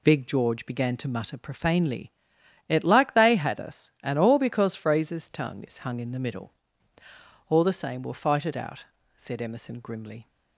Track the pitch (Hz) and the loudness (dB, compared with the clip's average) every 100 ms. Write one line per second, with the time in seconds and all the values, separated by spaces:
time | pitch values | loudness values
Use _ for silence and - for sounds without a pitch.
0 | - 151 123 135 120 117 - 123 127 123 | 4 2 2 0 0 -2 -6 -4 -2 -2
1 | 139 120 110 120 - 135 165 170 165 120 | -4 -6 -6 -12 -12 -4 0 2 0 -2
2 | - _ _ _ _ _ _ 156 165 226 | -10 _ _ _ _ _ _ 0 6 4
3 | 277 226 226 233 143 104 - - - _ | 6 6 6 4 0 -4 -8 -14 -20 _
4 | 135 143 196 277 254 - 196 - 160 151 | -4 4 6 6 2 2 0 0 2 2
5 | 156 165 - - 131 95 - - 131 120 | 0 -6 -10 -8 -8 -8 -16 -12 -8 -6
6 | 117 127 127 101 95 _ _ _ _ _ | -6 -4 -4 -6 -14 _ _ _ _ _
7 | - - - _ _ 160 175 180 135 127 | -20 -20 -20 _ _ 2 4 0 -6 -8
8 | 127 123 151 147 160 135 117 - - _ | -10 -4 0 0 0 -6 -10 -12 -20 _
9 | _ _ - 117 117 117 - 120 117 113 | _ _ -10 -8 -6 -8 -12 -12 -10 -12
10 | 107 113 - _ _ | -10 -16 -18 _ _